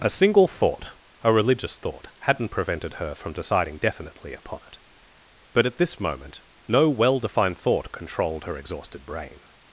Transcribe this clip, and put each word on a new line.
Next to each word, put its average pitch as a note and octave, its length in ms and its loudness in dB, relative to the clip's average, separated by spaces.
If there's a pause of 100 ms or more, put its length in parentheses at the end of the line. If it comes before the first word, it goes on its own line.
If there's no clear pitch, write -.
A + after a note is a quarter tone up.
A - 60 2
single G3 380 6
thought, - 400 0 (360)
a A#2 80 6
religious A2 460 2
thought, - 300 -8 (140)
hadn't A#2+ 280 0
prevented E2+ 460 -2
her D#2 180 -6
from - 200 -10
deciding E2 440 0
definitely - 560 -6
upon - 340 -12
it; - 120 -20 (720)
but A#2 140 4
at B2+ 100 -4
this - 240 -2
moment C#2+ 400 -6 (260)
no C#3 220 4
well B2+ 320 4
defined G2+ 380 0
thought G2+ 340 0
controlled D#2+ 520 -4
her E2 140 -6
exhausted C#2+ 480 -10
brain. D2+ 360 -12 (320)